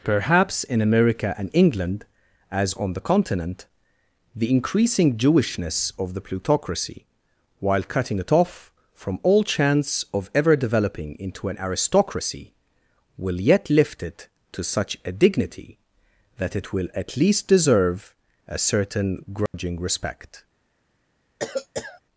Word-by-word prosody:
Perhaps 160 - +3
in 120 -5 -1
America 110 -2 +2
and 100 -2 -6
England, 105 - +2 0.5
as 95 0 0
on 95 -1 -4
the 95 - -8
Continent, 95 - -1 0.7
the 115 +1 -2
increasing 180 - +3
Jewishness 100 - +1
of 95 0 -5
the 95 - -6
plutocracy, 145 +11 -3 0.5
while 100 -1 0
cutting 125 -3 -3
it 90 - -7
off 175 +3 +2 0.2
from 95 -2 -7
all 205 +4 +5
chance 145 -6 +1
of 100 -1 -5
ever 155 +3 +5
developing 105 - -2
into 95 +1 -7
an 95 - -8
aristocracy, 95 -1 0 0.7
will 90 -1 -5
yet 170 - +4
lift 150 0 +3
it - - -11 0.3
to - - -7
such - - -2
a - - -5
dignity 95 - 0 0.6
that - - -5
it - - -7
will 95 -2 -2
at - - -7
least 200 +10 +3
deserve 105 - +3 0.3
a - - -8
certain 100 -2 0
grudging 90 -4 -5
respect. 95 +2 -5
105 Hz, 125 wpm, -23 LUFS, 95-145 Hz, 0.7 s, all